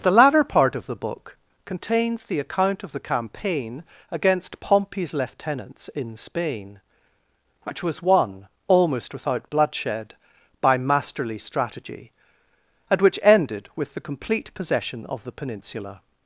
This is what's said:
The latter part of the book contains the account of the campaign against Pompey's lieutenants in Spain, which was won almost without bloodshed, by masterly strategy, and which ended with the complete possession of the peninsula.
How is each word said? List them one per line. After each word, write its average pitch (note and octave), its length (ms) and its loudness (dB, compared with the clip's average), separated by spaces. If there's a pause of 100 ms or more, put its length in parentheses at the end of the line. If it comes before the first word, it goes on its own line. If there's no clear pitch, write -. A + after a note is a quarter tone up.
The F#3+ 80 2
latter C4+ 340 6
part C3+ 320 2
of A2+ 120 -8
the A#2+ 80 -6
book - 420 -8 (280)
contains A#3 580 -4
the E3 160 -4
account F#3+ 440 0
of E3 80 -14
the - 80 -6
campaign B2+ 840 -4 (280)
against F#3 480 0
Pompey's G3 540 0
lieutenants C3+ 760 -6
in A#2 280 -8
Spain, G#2+ 640 -6 (880)
which - 180 -10
was E3+ 180 -4
won A#2 460 2 (200)
almost E3+ 460 2
without B2+ 380 -4
bloodshed, B2 640 -2 (440)
by C3 160 4
masterly B2+ 600 -2
strategy, - 760 -8 (760)
and F#3+ 100 2
which F#3+ 220 4
ended E3+ 540 6
with D3 180 -6
the C#3 80 -8
complete G#3+ 540 -6
possession B2 520 -4
of A#2+ 160 -8
the A#2 80 -8
peninsula. G2+ 720 -10 (240)